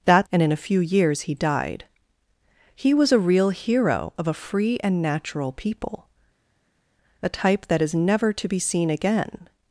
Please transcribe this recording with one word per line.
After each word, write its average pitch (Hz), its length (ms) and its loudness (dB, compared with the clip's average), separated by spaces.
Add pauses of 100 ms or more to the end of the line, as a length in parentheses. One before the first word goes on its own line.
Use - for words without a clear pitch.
That 185 260 4
and 175 80 4
in 160 100 4
a 151 160 -2
few 190 140 0
years 165 420 0
he 151 120 -6
died. 135 500 -4 (880)
He 277 200 2
was 285 180 4
a 247 60 6
real 185 320 4
hero 196 640 -2
of 160 100 -4
a 160 80 -2
free 220 480 -4
and 185 200 0
natural 147 500 -4
people, - 560 -10 (1160)
a 180 60 -2
type - 380 0
that 160 160 0
is 156 120 -2
never 208 380 0
to - 160 -8
be 190 100 -2
seen 170 320 -2
again. 190 580 -4 (220)